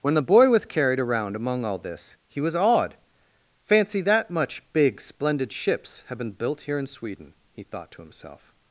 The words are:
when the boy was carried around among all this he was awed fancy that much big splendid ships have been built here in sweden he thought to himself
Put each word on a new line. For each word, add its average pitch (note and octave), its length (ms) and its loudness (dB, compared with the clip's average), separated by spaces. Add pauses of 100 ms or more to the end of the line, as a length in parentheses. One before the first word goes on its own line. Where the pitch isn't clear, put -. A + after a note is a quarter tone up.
when D3 140 2
the D#3 60 4
boy G#3+ 280 6
was A#3 160 4
carried C3 340 0
around A2+ 360 -2
among B2 280 -2
all G#2 140 -2
this F2 400 -12 (100)
he - 140 -8
was D#3+ 140 -2
awed F3 400 2 (680)
fancy G#3 380 2
that G#3 300 0
much E3 320 -2 (100)
big C#3+ 260 4
splendid C#3 540 -4
ships - 540 -4
have A#2+ 100 -8
been A#2 140 -6
built A#2+ 300 -4
here D3 180 -4
in C3+ 80 -6
sweden F2+ 480 -12 (180)
he G#2 100 -14
thought F2 280 -12
to - 100 -20
himself - 520 -20 (160)